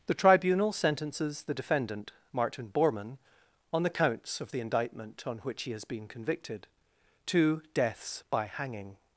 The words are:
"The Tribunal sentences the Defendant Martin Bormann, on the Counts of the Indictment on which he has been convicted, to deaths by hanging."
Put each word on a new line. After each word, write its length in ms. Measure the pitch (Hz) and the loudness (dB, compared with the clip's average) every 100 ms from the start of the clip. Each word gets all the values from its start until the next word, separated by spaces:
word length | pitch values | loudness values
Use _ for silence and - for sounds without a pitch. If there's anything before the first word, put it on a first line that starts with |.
| - | -2
"The 60 | |
Tribunal 580 | 175 190 185 180 185 208 | 4 8 8 6 2 0
sentences 720 | 196 160 147 151 - 151 147 | 2 0 0 -6 -4 -6 -6
the 100 | - | -6
Defendant 600 | 131 - 147 113 107 104 _ _ | -6 0 0 0 -6 -10 _ _
Martin 360 | 131 117 - 113 | -2 -2 -2 -4
Bormann, 500 | 139 156 107 104 131 _ _ _ _ _ | 2 2 2 -10 -14 _ _ _ _ _
on 100 | 165 | 0
the 80 | 170 | 0
Counts 500 | - 156 113 - - | 2 2 2 -6 -10
of 120 | 123 | -6
the 80 | 135 | -6
Indictment 680 | 113 117 120 - 110 - 135 | 0 0 0 -6 -12 -10 -8
on 120 | 113 | -6
which 240 | 120 113 | -8 -6
he 100 | - | -8
has 120 | 110 | -8
been 240 | - 113 107 | -8 -10 -10
convicted, 600 | 120 113 160 - 107 - _ _ _ _ _ - | -8 -6 -6 -6 -12 -12 _ _ _ _ _ 0
to 360 | 180 156 156 - | 4 4 2 -2
deaths 500 | - 117 104 - - _ | 0 0 0 -12 -12 _
by 160 | 120 107 | -2 -2
hanging." 520 | - 139 110 98 98 _ | -6 -6 -6 -10 -16 _